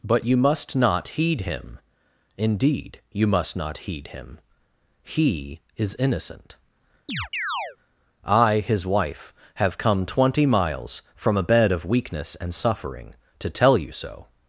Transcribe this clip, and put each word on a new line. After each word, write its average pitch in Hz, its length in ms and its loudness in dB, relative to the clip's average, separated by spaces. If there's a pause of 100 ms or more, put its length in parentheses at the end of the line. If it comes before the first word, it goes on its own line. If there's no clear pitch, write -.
But 113 220 2
you 123 120 4
must 139 380 0
not 101 340 2
heed 160 320 -2
him. 62 380 -8 (580)
Indeed 110 640 0 (100)
you 107 160 2
must 95 280 2
not 78 240 -4
heed 73 280 -8
him. 65 320 -14 (640)
He 80 580 -2 (160)
is 107 220 -2
innocent; - 560 -4 (1700)
I, 107 360 4
his 98 260 0
wife, 92 480 -2 (220)
have 95 240 0
come 95 260 2
twenty 131 400 2
miles, 82 560 0 (140)
from 107 200 0
a 98 60 2
bed 110 300 4
of 82 120 -2
weakness 87 520 -2
and 87 180 -6
suffering, 64 600 -4 (240)
to - 100 -4
tell 131 280 6
you 78 160 -4
so. - 340 -12 (220)